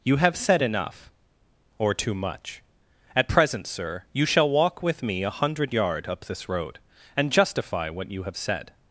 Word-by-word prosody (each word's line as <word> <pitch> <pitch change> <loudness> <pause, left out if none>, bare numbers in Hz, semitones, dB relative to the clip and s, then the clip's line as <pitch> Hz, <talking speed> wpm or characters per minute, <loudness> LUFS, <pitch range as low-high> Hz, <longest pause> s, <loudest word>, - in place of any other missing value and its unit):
You 135 +2 +4
have 175 +3 +5
said 195 - +4
enough, 110 -7 -2 0.7
or 105 -2 +2
too 110 +1 -2
much, 95 -4 -7 0.5
at - - +5
present, - - +3
sir. 85 +2 -6
You 145 +3 +2
shall 155 -1 +5
walk 160 +5 +2
with 165 -4 -2
me 95 -5 -2
a 100 - 0
hundred 145 +2 -1
yard 110 -2 0
up - - -7
this - - -8
road, - - -5 0.4
and 140 0 +1
justify 180 - +2
what 95 +4 -8
you 95 -1 -7
have 95 -2 -9
said." - - -4
125 Hz, 180 wpm, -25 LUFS, 95-155 Hz, 0.7 s, have